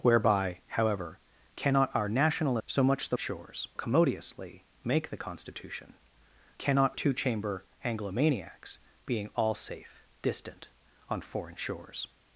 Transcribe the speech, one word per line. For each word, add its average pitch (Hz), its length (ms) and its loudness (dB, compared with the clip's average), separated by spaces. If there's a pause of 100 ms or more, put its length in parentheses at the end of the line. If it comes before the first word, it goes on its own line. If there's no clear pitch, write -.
Whereby, 107 640 4
however, 98 520 0 (360)
cannot 135 400 2
our 107 140 2
National 139 560 2
So - 180 2
much 135 260 2
the 123 80 2
shores - 560 -8
commodiously 98 920 0 (180)
make 147 260 0
the - 80 -8
Constitution; - 800 -10 (640)
cannot 135 400 2
Two 139 220 0
Chamber 107 520 -2 (180)
Anglomaniacs 107 920 -2 (280)
being 107 280 -2
all 110 200 2
safe, - 500 -6 (160)
distant - 480 -4 (400)
on 101 140 -4
foreign 85 340 -8
shores? - 520 -8 (280)